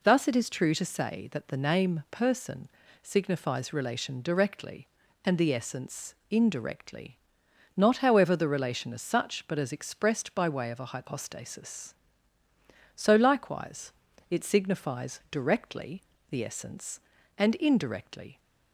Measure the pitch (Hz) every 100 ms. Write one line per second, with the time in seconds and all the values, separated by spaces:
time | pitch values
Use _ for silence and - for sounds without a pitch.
0 | 208 269 - 247 220 - 160 156 175 -
1 | 123 95 101 151 - 135 143 180 190 165
2 | - - 247 247 - 135 - _ _ -
3 | - 202 190 175 - 131 127 151 127 123
4 | - 127 123 175 202 - - - - _
5 | _ _ - 175 165 123 - 135 127 -
6 | - _ _ 220 233 180 - - - 58
7 | - - _ _ _ _ _ - 208 254
8 | 262 214 175 175 160 143 127 120 123 117
9 | - - - - - 151 131 151 - -
10 | 208 226 - - 175 139 117 120 127 127
11 | - 135 - - 127 - - - - _
12 | _ _ _ _ _ _ _ _ _ -
13 | - 214 254 277 - - - - - _
14 | _ _ _ 175 - 208 190 180 - 123
15 | 127 - _ 151 131 226 - - - 180
16 | _ _ _ 135 107 - - - - -
17 | _ _ _ - 208 226 302 247 131 104
18 | - - 90 - _ _ _